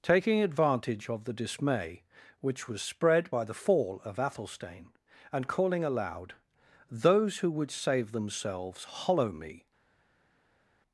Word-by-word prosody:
Taking 215 +5 +5
advantage 135 - +1
of 110 -2 -6
the 125 - -5
dismay 115 - -3 0.4
which 135 -1 -4
was 110 -5 -7
spread 165 - +3
by 120 -2 -1
the 110 0 -8
fall - - +2
of - - -10
Athelstane, - - -6 0.4
and 135 -2 -2
calling 180 +2 +1
aloud, 140 -5 -4 0.5
"Those 190 - +4
who 180 -4 +1
would 150 -3 -3
save 125 -6 -1
themselves, 100 -4 -5
hollow 135 - +1
me!" 80 0 -14
130 Hz, 125 wpm, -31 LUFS, 110-170 Hz, 0.5 s, Taking